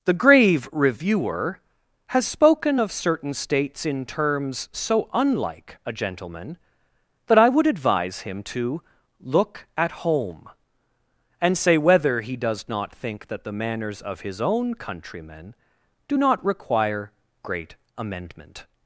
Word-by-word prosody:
The 180 - +4
grave 205 - +7
reviewer 155 - -1 0.5
has 255 -1 +1
spoken 300 -3 +4
of 225 -4 +1
certain 160 -5 -2
States 140 +3 -2
in 135 -4 -3
terms 140 -2 -3
so 225 -1 -1
unlike 255 -1 -2
a 115 - -5
gentleman, 95 - -8 0.7
that 225 - +6
I 230 +2 +9
would 315 +4 +3
advise 95 - 0
him 100 -1 -9
to 125 +8 -5 0.4
look 200 +11 -1
at 165 +2 0
home, 130 - -3 0.9
and 180 +1 +3
say 170 -2 +5
whether 150 -7 +4
he 125 +3 -8
does 110 -3 -4
not 100 -2 -5
think 110 -4 -9
that - - -9
the 105 - -9
manners 110 -1 -5
of 100 -2 -9
his 95 -2 -9
own 235 +4 -1
countrymen, 85 - -13 0.5
do 285 - 0
not 270 -5 +2
require 105 - -1 0.3
great 85 -2 -8 0.2
amendment? 95 -6 -11
140 Hz, 135 wpm, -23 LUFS, -, 0.9 s, I